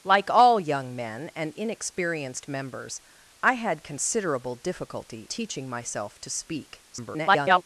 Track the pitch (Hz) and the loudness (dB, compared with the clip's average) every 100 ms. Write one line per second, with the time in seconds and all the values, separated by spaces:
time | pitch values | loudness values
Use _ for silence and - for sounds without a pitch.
0 | 185 196 196 214 247 226 156 139 127 123 | 6 4 6 8 8 8 2 -2 -2 -8
1 | 117 113 160 - 156 147 220 208 - - | -8 -8 -10 -6 -8 -4 -6 -6 -8 -4
2 | 170 165 135 127 - 135 135 117 117 - | -4 -4 -6 -10 -8 -8 -8 -10 -12 -14
3 | - - _ _ 226 254 226 160 - 143 | -16 -20 _ _ 0 2 -2 -4 -6 -6
4 | - 226 185 135 127 120 180 180 139 113 | -2 0 0 -2 -4 -6 -6 -6 -8 -10
5 | - 113 104 - 220 - 131 120 117 120 | -10 -14 -10 -8 -8 -8 -8 -8 -6 -8
6 | 104 - 131 - - 156 - - _ - | -8 -10 -10 -10 -6 -8 -8 -20 _ -14
7 | 113 151 160 196 143 180 | -10 -4 2 4 6 4